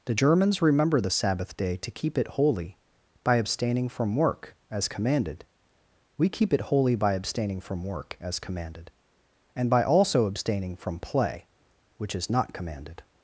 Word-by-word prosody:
The 120 - -1
Germans 180 - +4
remember 150 -3 +5
the 95 - -2
Sabbath 90 0 0
day 90 -2 -2
to - - -8
keep 155 0 -4
it - - +1
holy, 100 - 0 0.4
by 125 -1 +4
abstaining 120 +2 0
from 115 -3 -2
work, 160 +3 0
as 105 -1 -1
commanded; 120 +3 -1 0.7
we 170 +5 +3
keep 215 -7 0
it 140 - +3
holy 135 -3 +3
by 105 -3 +2
abstaining 95 0 -3
from 95 -1 -7
work, 100 -1 -8
as 90 0 -4
commanded, 85 -2 -10 0.6
and 125 0 -1
by 125 -1 +5
also 155 - +5
abstaining 100 -2 -3
from 90 -1 -7
play, - - -2 0.5
which 105 -2 -6
is 90 -1 -4
not 125 +2 0
commanded. 80 -2 -11
110 Hz, 165 wpm, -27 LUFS, 95-140 Hz, 0.7 s, remember